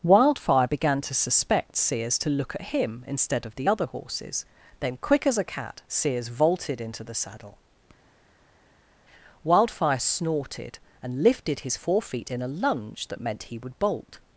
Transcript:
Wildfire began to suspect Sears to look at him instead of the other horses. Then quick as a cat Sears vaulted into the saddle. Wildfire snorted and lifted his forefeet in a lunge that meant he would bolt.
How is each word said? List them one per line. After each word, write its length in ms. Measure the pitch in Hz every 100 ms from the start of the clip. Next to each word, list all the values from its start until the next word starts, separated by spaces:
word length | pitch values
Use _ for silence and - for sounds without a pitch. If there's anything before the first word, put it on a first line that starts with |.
Wildfire 640 | 170 202 277 269 - 131 127
began 360 | 147 151 139
to 120 | -
suspect 640 | 131 - - - 208 - -
Sears 420 | - 120 113 -
to 100 | 151
look 260 | 143 131 -
at 120 | 180
him 360 | 294 139 117 123
instead 400 | 135 - 123 110
of 100 | -
the 140 | 151
other 200 | 214 160
horses. 580 | 123 - - - - - _ - -
Then 200 | 135 127
quick 240 | - 285
as 140 | 285 226
a 40 |
cat 380 | - - 117 - _
Sears 400 | - 147 123 117
vaulted 520 | 120 156 180 - 123
into 240 | 113 113
the 120 | 113
saddle. 420 | 113 - - 101 - _ _ _ _ _ _ _ _ _ _ _ _ _ _ _ - - _
Wildfire 540 | 151 175 226 - 156 131
snorted 800 | - - 160 151 131 - - - _ _
and 220 | 127 127
lifted 380 | 202 262 - 143
his 160 | 131 -
forefeet 540 | - 196 - 123 -
in 120 | 123
a 60 | 127
lunge 600 | 151 277 156 107 110 -
that 140 | -
meant 220 | 117 110
he 140 | - 117
would 220 | 127 -
bolt. 380 | 208 143 - - _